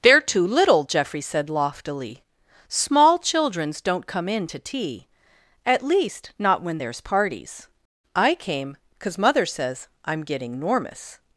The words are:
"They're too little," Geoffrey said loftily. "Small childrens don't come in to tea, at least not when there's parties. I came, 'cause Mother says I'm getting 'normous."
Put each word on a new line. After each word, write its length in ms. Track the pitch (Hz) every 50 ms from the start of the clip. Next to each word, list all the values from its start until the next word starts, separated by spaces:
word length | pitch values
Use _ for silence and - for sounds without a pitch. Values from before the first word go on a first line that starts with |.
| -
"They're 180 | 233 262 311
too 260 | 302 - - 196 175
little," 360 | 185 226 311 392 370 240 156 143
Geoffrey 380 | - - 156 143 - - 151
said 280 | - - - 151 147 151
loftily. 720 | 156 151 143 143 - - - 156 143 139 131 104 120 - _ _ _ _ _ _ _ _ _
"Small 520 | _ - - - - 277 294 294 320 339 339
childrens 640 | - - - 320 311 269 180 170 156 147 151 -
don't 260 | _ 190 180 180 -
come 200 | - - 185 170
in 200 | 185 214 220 180
to 120 | 160 -
tea, 500 | 131 _ - - 269 220 151 117 - - _ _ _ _ _ _ _ _ _ _ _ _
at 160 | 240 254 -
least 500 | 247 277 349 403 320 208 - - - - _
not 240 | - 202 196 185 -
when 160 | 175 170 165
there's 240 | 160 131 117 120 -
parties. 680 | _ - 196 196 208 190 131 92 62 - - - - _ _ _ _ _ _ _ _ _ _
I 200 | 180 202 277 349
came, 420 | - - - 156 139 135 139 139 _ _ _ _ _
'cause 180 | - 208 170 190
Mother 280 | 196 247 285 294 185
says 420 | - - - 139 127 131 - - _ _ _ -
I'm 180 | 165 160 156 147
getting 360 | 139 147 135 127 120 120 131
'normous." 580 | 147 185 247 240 135 - - - - - - _ _ _ _